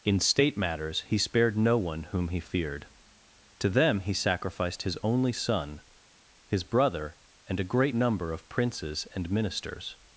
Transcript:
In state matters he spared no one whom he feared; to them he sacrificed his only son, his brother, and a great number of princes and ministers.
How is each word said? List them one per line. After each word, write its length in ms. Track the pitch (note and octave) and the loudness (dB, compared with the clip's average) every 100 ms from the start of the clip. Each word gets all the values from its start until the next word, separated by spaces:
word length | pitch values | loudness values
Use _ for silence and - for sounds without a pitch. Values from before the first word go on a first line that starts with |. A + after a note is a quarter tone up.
In 160 | G#2 G2 | 2 2
state 380 | - - C#3+ - | 4 4 2 2
matters 440 | F2+ D#2 D#2 - | -2 -2 -4 -6
he 180 | - G#2+ | -2 -2
spared 360 | - A#2 A#2 | 2 2 2
no 220 | G#2+ A2+ A#2+ | 4 2 4
one 280 | F2 D#2+ | 0 -4
whom 240 | D#2 F2+ F2 | -4 -2 0
he 100 | F2 | -2
feared; 480 | - F2+ D#2 D2 - - - - _ - - _ | -2 -4 -2 -6 -12 -20 -20 -20 _ -20 -20 _
to 100 | G2+ | 0
them 300 | G2+ D#3 G2+ | 4 4 2
he 140 | F2+ | -2
sacrificed 680 | F#2+ G2+ F2+ F#2 - F2+ - | -2 0 0 -2 -2 -4 -2
his 160 | F#2+ D#2+ | -6 -2
only 320 | G#2+ B2 B2+ | 0 2 2
son, 480 | A2+ - G#2 D2 D2+ - - - _ _ - - | 0 -2 -2 -2 -10 -16 -20 -20 _ _ -20 -4
his 160 | G2 | -4
brother, 540 | F2 A#2 C#3 E2 D2+ - - _ - | 0 2 2 0 -8 -10 -20 _ -4
and 100 | G2 | -2
a 140 | F#2 | 0
great 240 | B2 C#3 | 2 2
number 360 | A#2 B2 G2+ E2+ | 2 2 2 -2
of 160 | D#2+ - | -6 -2
princes 580 | - B2 - D#2 D2+ - | 0 0 -2 -6 -6 -6
and 160 | G2 E2+ | -6 0
ministers. 680 | G#2 G#2 - - - - - - | 0 0 -4 -8 -10 -12 -16 -20